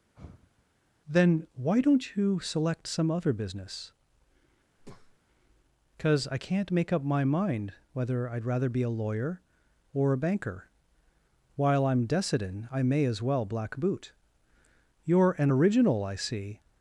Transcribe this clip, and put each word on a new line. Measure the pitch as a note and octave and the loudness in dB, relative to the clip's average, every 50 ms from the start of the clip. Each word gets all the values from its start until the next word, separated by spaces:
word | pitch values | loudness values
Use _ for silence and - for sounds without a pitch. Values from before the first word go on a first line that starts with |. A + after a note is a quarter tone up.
| _ _ _ - - - - - _ _ _ _ _ _ _ _ _ _ _ _ _ | _ _ _ -20 -20 -18 -20 -20 _ _ _ _ _ _ _ _ _ _ _ _ _
"Then | D3+ D3 F3 F3+ F3 E3 D#3+ E3 _ _ | 0 2 4 6 6 4 2 0 _ _
why | B2+ B2 D3 G3+ A#3+ | -6 -2 0 2 4
don't | B3+ D4 C#4+ C4 - - - | 4 4 4 4 2 -2 -2
you | G3 G3+ G3+ G3 E3+ | 0 0 0 0 -2
select | - - - D#3+ D#3 E3 E3 _ _ | -4 -4 -2 -2 0 0 -2 _ _
some | - - - D#3+ D#3+ | -8 -2 0 0 0
other | D#3+ F3 E3 D#3+ | 0 0 0 0
business?" | A#2 G#2 G#2+ F#2+ F2+ G2+ F#2+ - - - - - _ _ _ _ _ _ _ _ _ _ _ _ _ _ _ _ _ _ - - - - - - _ _ _ _ _ _ _ _ _ _ _ _ _ _ _ _ _ - | 0 0 -4 -8 -8 -10 -12 -12 -14 -16 -16 -18 _ _ _ _ _ _ _ _ _ _ _ _ _ _ _ _ _ _ -20 -20 -20 -20 -20 -20 _ _ _ _ _ _ _ _ _ _ _ _ _ _ _ _ _ -2
"'Cause | - D#3 D3+ C#3+ B2+ | 2 2 2 2 0
I | - C3+ | -4 -6
can't | B2+ - - F#3 G3 G3+ - | -8 -4 -4 -2 -2 -2 0
make | F#3 F3 E3+ - | 0 0 0 0
up | F3+ D#3 C3+ | -2 -2 0
my | C#3+ C#3+ C#3+ | 0 0 2
mind | C#3 C3+ C#3+ E3+ G#3 G3 C3 G#2+ G#2 G#2 - _ _ _ | 2 2 2 2 0 0 -2 -4 -4 -8 -10 _ _ _
whether | _ B2+ B2+ A#2 B2+ B2 B2 B2 | _ -6 -4 -4 -2 -4 -4 -4
I'd | A#2 A#2+ A2 | -6 -6 -4
rather | B2 B2 B2+ C3+ C3 | -2 -2 0 -2 -2
be | A#2 B2 | 0 -2
a | B2 A#2 | -2 -2
lawyer | A#2 A2 A2 G#2+ G#2+ A2 B2 D#3 F3+ - _ _ _ _ _ _ _ _ _ _ | -2 -2 -2 -2 -2 -2 -4 -4 -6 -8 _ _ _ _ _ _ _ _ _ _
or | - C#3 C#3 C#3 | -2 0 2 2
a | C3+ | 2
banker. | C3 D3 E3+ G3+ G3 - G#2+ F#2 F#2 - _ _ _ _ _ _ _ _ _ _ _ _ _ _ _ _ _ _ | 2 0 -2 -2 -2 -4 -6 -8 -10 -16 _ _ _ _ _ _ _ _ _ _ _ _ _ _ _ _ _ _
While | - C#3+ C#3 C#3 C#3 C3+ | -2 0 2 2 2 2
I'm | C3+ C3 B2+ A#2+ | 2 2 0 0
decidin' | A2 D3 F3+ G3 - - B2 G#2 F#2 F#2 G2+ A2 A#2+ | 0 0 -2 0 -2 -2 -2 -2 -4 -8 -10 -10 -6
I | C3 C3+ | -4 0
may | C3 B2+ C#3 D3+ D3 | 0 2 2 2 2
as | B2+ A2+ G2+ | 0 0 -2
well | A#2 B2+ C#3+ C3 A2 | -2 -2 -2 -2 -2
black | G2 A#2 A2 A2 A2 - | -4 -6 -6 -6 -8 -6
boot." | C3+ D3 G3 E3+ - - - _ _ _ _ _ _ _ _ _ _ _ _ _ _ _ _ _ _ _ | -4 -2 -2 -2 -4 -8 -20 _ _ _ _ _ _ _ _ _ _ _ _ _ _ _ _ _ _ _
"You're | D#3 F3 F#3 F#3 F#3 F3+ | 2 4 6 6 4 4
an | - C#3+ C#3 | 2 2 4
original, | C3+ C3 D#3 G#3 G#3 B3+ B3 G3+ B2 G#2 G2+ | 4 6 4 6 6 4 4 4 2 0 -2
I | G2 G2 | -4 -6
see." | F#2+ - - A#2 G#2 G2 G2+ G#2 - _ _ _ _ | -6 -6 -6 -6 -6 -8 -10 -12 -14 _ _ _ _